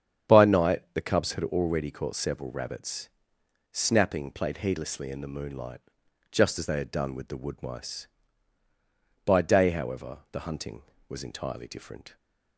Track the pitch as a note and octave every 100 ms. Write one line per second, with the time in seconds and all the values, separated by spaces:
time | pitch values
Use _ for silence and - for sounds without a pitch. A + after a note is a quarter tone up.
0 | _ _ - A2 G#2 F#2+ E2+ F2+ _ -
1 | - F2+ D#2 - E2 F2+ F2 E2 D2 -
2 | C#2+ - - C#2+ C2+ C2 B1 - - -
3 | - _ _ _ _ _ _ - - A2+
4 | F#2+ D#2 C#2 - D#2 D2 G2+ F2 D2+ -
5 | C#2 C2+ C#2+ C#2+ C#2+ C2+ B1 B1 _ _
6 | _ _ _ - G2+ - E2+ D2+ C2+ D2+
7 | C#2 C2 C2 C2 C#2 - C2 A#1+ - -
8 | - _ _ _ _ _ _ _ _ _
9 | _ _ - F#2 E2+ G2 F2+ E2 B1 C2
10 | C2+ C#2+ _ C#2+ E2+ D2+ - G#1+ _ _
11 | _ C2+ C2 - C#2 A#1+ A#1+ - - G1+
12 | - _ _ _ _